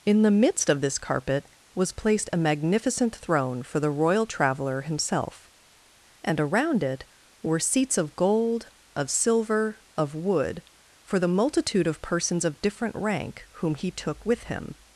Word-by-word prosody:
In 210 +1 +6
the 215 - +7
midst 255 - +4
of 140 - +4
this 140 -1 +1
carpet 140 +1 -2 0.3
was 185 -1 +1
placed 215 -2 0
a - - +1
magnificent 195 - +1
throne 130 -7 -1
for 155 - -3
the 150 0 +1
royal 165 +9 +3
traveler 135 -6 -1
himself; 150 +1 -3 0.7
and 165 -1 0
around 225 - +2
it 130 -1 -4 0.4
were 160 0 +1
seats 265 +10 +3
of 155 -5 -1
gold, 225 +5 +1 0.3
of 145 -2 -3
silver, 220 +2 +2 0.2
of 155 -1 -1
wood, 185 +6 -1 0.4
for 195 - 0
the 180 - +2
multitude 210 - +2
of 155 -2 -2
persons 175 0 0
of 165 -4 -3
different 210 +2 -2
rank 205 -2 -4
whom 160 -5 -2
he 180 +6 -5
took 155 0 -7
with 235 +2 0
him. - - -9
180 Hz, 160 wpm, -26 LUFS, 150-215 Hz, 0.7 s, the